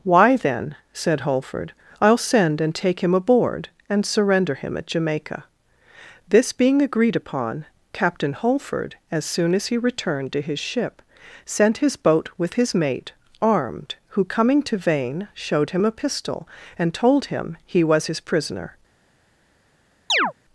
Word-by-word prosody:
"Why 190 +7 +7
then," 250 - -3 0.2
said 155 -6 -1
Holford, 135 +4 -4 0.3
"I'll 215 +3 +7
send 175 -11 +2
and 160 0 0
take 185 +1 -2
him 180 0 +3
aboard, 230 +6 +2 0.2
and 205 -1 +1
surrender 195 -8 +2
him - - -8
at - - -8
Jamaica." 155 -2 -4 0.8
This 225 +4 +5
being 265 +3 +4
agreed 230 -4 +2
upon, 130 +2 -5 0.3
Captain 175 -5 -1
Holford, 250 - -2 0.2
as 155 -2 -2
soon 170 +1 0
as 195 +3 0
he 240 - -1
returned 180 - -3
to 145 - -1
his 150 -1 -6
ship, 240 - -4 0.4
sent 220 +7 +2
his 280 - +1
boat 160 -1 +2
with 170 0 -4
his 245 0 +1
mate, 150 - -1 0.3
armed, 215 -3 0
who 195 -2 -1
coming 250 +9 +3
to 225 - -3
Vane, 165 0 -2
showed 150 -4 -1
him 185 +2 0
a 220 - +2
pistol, 285 +5 -5 0.3
and 170 -2 -1
told 255 - +4
him 170 -3 -7
he 180 -3 +2
was 155 0 +3
his 165 -2 -4
prisoner. 155 -4 -4
185 Hz, 150 wpm, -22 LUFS, 155-225 Hz, 0.8 s, Why